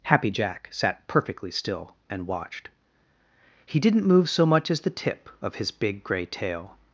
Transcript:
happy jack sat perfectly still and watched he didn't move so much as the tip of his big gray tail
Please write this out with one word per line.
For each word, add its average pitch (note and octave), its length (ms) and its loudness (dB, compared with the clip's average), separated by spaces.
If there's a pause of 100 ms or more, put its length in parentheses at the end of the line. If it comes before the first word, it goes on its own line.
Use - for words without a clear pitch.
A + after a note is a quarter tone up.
happy B2+ 280 2
jack G2 380 -6
sat - 380 -4
perfectly - 440 -2
still - 440 -8 (140)
and F#2 160 -8
watched F2 440 -8 (960)
he - 120 -2
didn't G#3 280 4
move F3+ 220 8
so E3+ 180 4
much D#3 240 4
as E3 100 0
the - 100 -2
tip - 400 -6 (100)
of - 160 -6
his G2+ 140 -4
big G2+ 320 -4
gray F#2 240 -4
tail F2+ 500 -8 (180)